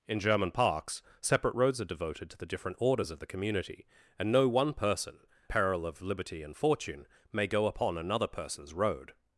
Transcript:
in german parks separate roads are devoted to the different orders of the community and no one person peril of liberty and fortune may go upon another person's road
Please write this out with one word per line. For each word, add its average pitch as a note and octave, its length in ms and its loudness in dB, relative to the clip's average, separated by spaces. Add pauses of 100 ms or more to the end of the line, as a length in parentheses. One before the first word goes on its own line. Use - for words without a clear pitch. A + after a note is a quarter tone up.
in A2 120 -2
german G2+ 320 2
parks F#2 500 0 (200)
separate - 340 2
roads B2+ 240 2
are G#2+ 60 -2
devoted E2+ 440 -6
to - 80 -18
the - 80 -8
different F2+ 340 -6
orders A#2 320 2
of D#2+ 80 -10
the D#2 80 -12
community G2 580 -4 (320)
and G#2 140 0
no C3 180 6
one C3+ 240 2
person - 460 -2 (280)
peril F#2+ 380 2
of E2 160 -8
liberty F2+ 400 -6
and D2+ 140 -12
fortune F2+ 500 0 (260)
may G#2 160 0
go G#2+ 180 2
upon F#2+ 320 0
another F#2+ 300 0
person's D2 460 -10
road F2 400 -2 (240)